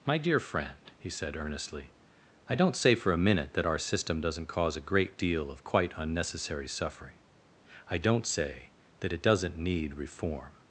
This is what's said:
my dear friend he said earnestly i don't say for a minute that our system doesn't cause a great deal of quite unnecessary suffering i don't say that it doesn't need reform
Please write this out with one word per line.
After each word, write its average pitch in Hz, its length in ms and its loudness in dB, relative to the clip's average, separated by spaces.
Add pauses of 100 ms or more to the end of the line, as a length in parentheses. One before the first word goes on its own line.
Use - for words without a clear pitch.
my 147 140 2
dear 156 220 2
friend 71 380 -4 (200)
he - 140 -8
said 76 240 -6
earnestly 76 580 -6 (560)
i 127 60 0
don't 175 200 4
say 123 200 6
for - 160 2
a 85 60 4
minute 90 360 4
that 87 140 0
our 80 100 2
system - 420 -2
doesn't 80 280 -4
cause 82 280 0
a 78 60 -6
great 95 340 0
deal 80 360 0
of - 120 -14
quite 90 320 2
unnecessary 80 720 -4
suffering - 520 -8 (680)
i 92 120 -2
don't 113 260 2
say 67 460 -4 (300)
that 90 120 -2
it 82 80 -6
doesn't 90 360 4
need 80 360 0
reform 71 600 -6 (160)